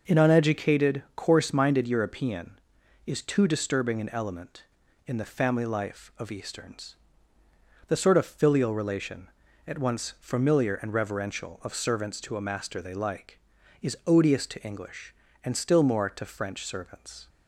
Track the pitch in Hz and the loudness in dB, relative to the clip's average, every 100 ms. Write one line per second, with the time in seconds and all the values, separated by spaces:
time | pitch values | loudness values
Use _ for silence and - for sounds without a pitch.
0 | - 160 156 165 156 147 - 143 143 139 | 4 6 8 8 6 0 2 2 2 0
1 | - - - 160 - 143 139 135 120 120 | -10 -6 4 4 4 0 2 2 0 -2
2 | 104 - 131 92 90 101 _ _ _ _ | -2 -4 -6 -6 -10 -20 _ _ _ _
3 | - 139 - - 196 156 - 135 120 110 | -8 -8 -2 2 2 2 0 0 0 -2
4 | 107 117 107 87 90 - _ _ _ _ | -4 -6 -6 -8 -14 -20 _ _ _ _
5 | - 117 104 - 127 123 117 107 101 - | -8 -6 -6 -2 0 0 -2 -4 -6 -10
6 | - - 110 101 - - 90 - - _ | -20 -14 -10 -10 -12 -16 -18 -18 -20 _
7 | _ _ _ _ _ _ _ _ _ 160 | _ _ _ _ _ _ _ _ _ 2
8 | 185 175 - - 151 143 120 107 101 98 | 6 4 2 2 4 4 2 0 -2 -4
9 | - 90 90 _ _ _ - 151 127 117 | -6 -14 -18 _ _ _ -12 -4 -2 -2
10 | - - - 123 135 151 113 98 110 110 | -8 -14 -6 0 2 2 2 -2 -4 -4
11 | 101 101 101 - 87 85 - - - 113 | -2 -4 -4 -8 -12 -12 -10 -6 -4 -2
12 | 104 98 - 110 101 98 - 98 90 95 | -4 -10 -8 -6 -6 -6 -8 -10 -8 -6
13 | 107 92 - _ _ _ _ _ 135 - | -6 -6 -14 _ _ _ _ _ -8 -6
14 | - 165 160 135 - - 107 101 92 - | 4 4 6 2 -2 -10 -10 -10 -12 -16
15 | - _ _ _ - 117 - 170 139 110 | -20 _ _ _ -6 -6 4 6 6 2
16 | 98 - 101 - 98 95 - 95 87 - | -2 -6 -14 -8 -8 -8 -10 -10 -10 -18
17 | - - - _ | -20 -20 -20 _